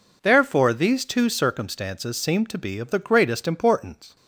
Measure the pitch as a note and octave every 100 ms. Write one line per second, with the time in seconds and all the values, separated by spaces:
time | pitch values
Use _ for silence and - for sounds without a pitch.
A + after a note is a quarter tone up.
0 | _ _ B2 C4+ C4+ C#3 B2+ A#2 F#3 B3+
1 | - B3 A#3+ - C3 - G#2 - F#2+ F#2+
2 | A#2+ A#2 - F3+ A3 - G2+ G2 A#2+ G3+
3 | - A3+ E3 - E3+ E3 A#3 A3 F#2+ D#2
4 | - _